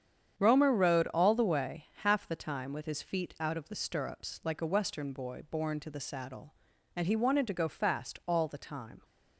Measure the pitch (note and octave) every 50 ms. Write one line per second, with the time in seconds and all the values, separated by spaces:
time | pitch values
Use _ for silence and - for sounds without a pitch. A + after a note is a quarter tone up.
0 | _ _ _ _ _ _ _ _ G3 G#3+ B3+ C#4 C#4+ C#4 B3+ G3+ F#3 F3 E3+ E3+
1 | E3 - - E3 F3+ G3+ A3+ A3+ A#3 F#3+ D#3+ C#3+ C3 C3 C#3+ D3+ - _ _ -
2 | - G3+ G#3 G3+ - - E3 - - D#3 C#3+ C3 B2+ C3+ C#3 D3+ D3+ D#3+ D3+ -
3 | - - - F#3 F3+ - - - D#3+ D#3 D#3+ - - - - - - - - D#3
4 | C3+ A#2+ - _ - - - - - D#3+ D#3 - E3+ D#3 F3 G#3 G3+ - - D3+
5 | C#3+ C#3 C3 C3 B2+ B2 B2+ C3+ D3 - - D#3 D#3 D#3 D3+ D3+ - D#3 C#3+ C#3+
6 | - - - C3+ B2+ C3+ C3 A2 - D3 _ _ _ _ _ _ _ _ _ F3
7 | F3 E3+ A3 A3 A#3 B3+ C#4 C#4+ C4 A3 F3+ - E3 D#3 - - G#3+ F#3+ D3 A#2
8 | - - - - _ - E3+ E3 D#3+ D#3 - C#3 - - D3+ C3+ A#2 A2 - -
9 | _ _ _ _ _ _ _